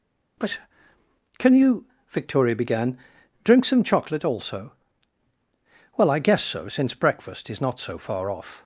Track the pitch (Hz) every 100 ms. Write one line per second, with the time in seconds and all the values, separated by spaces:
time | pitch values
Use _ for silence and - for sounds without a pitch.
0 | _ _ _ _ 208 - _ _ _ _
1 | _ _ _ _ 254 262 269 226 _ _
2 | _ - - 139 120 113 117 113 123 127
3 | - _ _ _ - 254 254 254 - 175
4 | - 156 165 110 - 98 113 _ _ _
5 | _ _ _ _ _ _ _ _ _ -
6 | 185 147 175 202 - 82 90 - 131 -
7 | 156 - - 92 - 104 131 - - 85
8 | - 95 98 90 - -